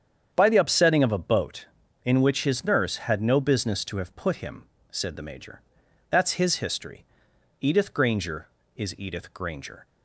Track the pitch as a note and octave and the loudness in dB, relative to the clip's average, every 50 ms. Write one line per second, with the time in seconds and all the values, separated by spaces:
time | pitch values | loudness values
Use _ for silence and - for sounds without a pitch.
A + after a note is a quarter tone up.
0 | _ _ _ _ _ _ _ - F#3+ A3 A3 G3+ E3 - - - F3 E3 D#3+ D3+ | _ _ _ _ _ _ _ 4 4 6 6 4 4 4 2 4 4 6 6 6
1 | C#3 A#2 G#2+ F#2 E2 - A#2 G2+ D#2+ C#2+ - - - _ _ _ _ _ _ _ | 4 4 2 -2 0 2 2 2 2 -2 -10 -18 -20 _ _ _ _ _ _ _
2 | _ B2+ B2+ C3 C3 C#3 C#3 - - D3 C3 - - - G#3 B2+ F#2+ E2 - - | _ 2 2 4 4 2 2 0 -2 -2 -2 -2 -2 0 0 0 0 -2 -4 -8
3 | - - A2 G2+ G#2+ A#2 B2+ C#3+ C3+ D3 C#3 A#2+ - A#2 G2+ - - - A2 G2 | -2 -2 -2 0 2 2 2 2 4 2 0 2 0 -2 -4 -4 -6 -6 -6 -6
4 | F2+ - _ - - F#3+ E3+ - - D2 A#1 - - _ _ _ _ _ - - | -6 -8 _ -4 -4 -4 -4 -4 -8 -12 -12 -14 -20 _ _ _ _ _ -10 -8
5 | - F#2 D2+ D2+ D2+ D2+ C2 C2 - - - - _ _ _ _ _ _ _ _ | -8 -8 -8 -10 -12 -12 -14 -14 -16 -18 -20 -20 _ _ _ _ _ _ _ _
6 | _ _ - F3 F#3 - - - F3+ F3+ - - G#2+ F2 - - - D2+ - - | _ _ 0 0 0 0 -2 -2 0 -2 0 -2 -4 -6 -6 -8 -10 -14 -16 -18
7 | _ _ _ _ _ _ _ _ _ _ _ _ - C#3 E3 G3+ G3 - _ - | _ _ _ _ _ _ _ _ _ _ _ _ -4 0 0 0 0 0 _ 0
8 | C3+ A#2+ A2+ G#2 E2+ F2 D#2 D2+ - _ _ _ _ _ _ - A2 F#2 E2+ - | 2 2 2 0 -2 -4 -8 -10 -12 _ _ _ _ _ _ -8 -8 -8 -8 -10
9 | G2 F#2+ E2+ E2+ - - _ - F#2 E2+ D#2 C#2+ C2+ - G#1+ - - _ _ _ | -10 -8 -8 -10 -10 -12 _ -8 -8 -8 -8 -10 -14 -16 -18 -18 -20 _ _ _